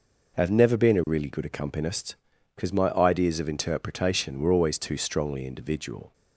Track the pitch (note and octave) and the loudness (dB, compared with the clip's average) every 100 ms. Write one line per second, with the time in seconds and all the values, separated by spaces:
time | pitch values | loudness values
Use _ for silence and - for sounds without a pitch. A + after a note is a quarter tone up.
0 | _ _ _ - F2 G#2+ A#2 A#2 A#2 G2+ | _ _ _ -2 2 6 6 6 4 4
1 | D#2 D#2 C#2 - D2 - D2 D2 D#2+ - | 2 0 -2 -6 -8 -6 -6 -4 -4 -6
2 | - - _ _ _ - F#2 G2 F#2 F#2 | -12 -18 _ _ _ -8 -2 0 2 4
3 | F2+ F2 F2 D#2+ D#2 D2+ - D#2+ - - | 4 4 0 0 -4 -4 -4 -4 -6 -2
4 | F#2 F2+ - C2+ D#2+ F2+ D#2+ C#2+ - D2 | -2 0 -4 -2 2 4 2 -2 -6 -6
5 | - D#2+ D2 C#2 C2 B1 B1 D2+ - G1+ | -2 -2 -4 -6 -8 -10 -6 -6 -6 -12
6 | - _ _ | -16 _ _